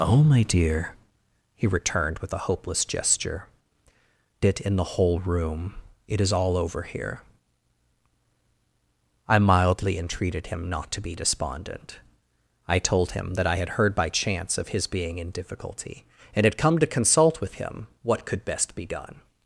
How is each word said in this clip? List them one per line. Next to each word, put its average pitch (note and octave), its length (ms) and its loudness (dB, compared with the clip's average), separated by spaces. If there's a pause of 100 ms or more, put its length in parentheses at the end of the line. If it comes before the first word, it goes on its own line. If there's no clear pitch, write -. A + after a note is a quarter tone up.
"Oh, A2 200 6
my C#3 180 8
dear," E2 540 0 (600)
he - 120 -2
returned E2 520 -2
with - 140 -6
a - 160 -4
hopeless - 360 -2
gesture. - 600 -2 (960)
"It G2+ 160 4
in G2 180 0
the F2+ 200 -2
whole F2 220 4
room. F2 560 -2 (320)
It G#2+ 120 -2
is G2+ 140 2
all F#2 240 2
over E2+ 240 -2
here." - 400 -8 (2000)
I A2 100 6
mildly F#2 600 4
entreated F2+ 480 -4
him F2 240 -6
not D#2+ 220 -8
to G2+ 100 -8
be E2+ 120 -8
despondent. - 840 -6 (680)
I F2 120 2
told F2+ 340 2
him F2+ 220 -6
that F#2 120 0
I F2 100 0
had F2 160 -4
heard G#2 260 2
by E2 140 0
chance F2+ 480 -2
of F2 100 -6
his G2 180 -2
being F2 320 -6
in E2+ 140 -8
difficulty - 720 -12 (280)
and G#2+ 120 2
had G#2+ 120 4
come E3 220 4
to D#3 80 6
consult D#3 540 2
with - 140 -6
him - 340 -10 (140)
what A2+ 240 0
could - 180 -6
best - 320 -6
be E2+ 100 -8
done. - 360 -12 (240)